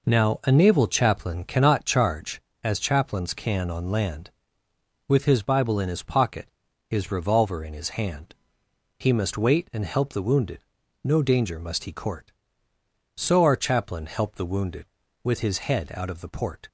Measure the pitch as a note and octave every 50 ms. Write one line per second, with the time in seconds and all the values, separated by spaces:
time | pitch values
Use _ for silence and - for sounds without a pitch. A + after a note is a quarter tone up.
0 | _ B2 A#2 A#2 A2 G#2+ G#2+ - - C3 C3 C#3+ F3+ G#3+ G3+ D3+ A#2 G2 - -
1 | B2+ A2+ G2+ - - F2+ E2 F2 F2 - - C3 C3 D3 D3 - - - - C3+
2 | A#2 F#2 D#2+ D2+ - - - - _ _ _ _ - A2+ G#2+ - - - C#3+ C#3
3 | C3 - - F#2+ F2 - - - - A#2 G#2 F#2+ F2+ F2 E2+ E2+ F2 F2+ G2+ A2
4 | G#2+ F#2 D2+ D#2 F2 - _ _ _ _ _ _ _ _ _ _ _ _ _ _
5 | _ - C#3 C3+ - D3 C3+ A#2 G2+ - C3+ C3+ C3 A2+ G#2+ G2+ F#2+ F2+ F2 -
6 | - - - C3+ B2+ - - - - _ _ _ _ _ _ _ _ _ A2+ G#2
7 | F#2+ - G2+ F2+ E2 F#2+ G#2+ A2+ A2+ G2 F#2 D#2+ D#2+ D#2 D2+ D2+ D#2 - - -
8 | A2 F#2 D#2 D2 D#2 _ - _ _ _ _ _ _ _ _ _ _ _ _ _
9 | - C3 B2 A2+ G2+ - - G#2+ G#2+ A#2+ C#3+ E3+ - - - A2 G#2 E2 - C#3
10 | C#3+ C#3+ - G2+ F#2 G#2+ C3+ C#3+ A2+ - C#2 - _ _ _ _ _ _ _ _
11 | - B2 D3+ D#3+ C#3+ - B2+ B2+ A#2 F#2 E2+ D#2+ E2 E2+ E2+ - - F#2+ D#2+ -
12 | - A2 F#2 - _ _ _ _ _ _ _ _ _ _ _ _ _ _ _ _
13 | _ _ _ - - - F3 F3+ F3 D3+ C3+ - - - B2+ A#2+ - - F#2 E2
14 | D#2 - - - A2 G2+ _ - F#2 F2 F#2+ G2 G2 F2+ - - - _ _ _
15 | _ _ _ _ _ B2 A#2+ - - G#2+ F#2 - - - C#3 G#2+ D#2+ - - -
16 | F#2 F2+ F2 E2 - E2+ - - - F#2+ - _ - -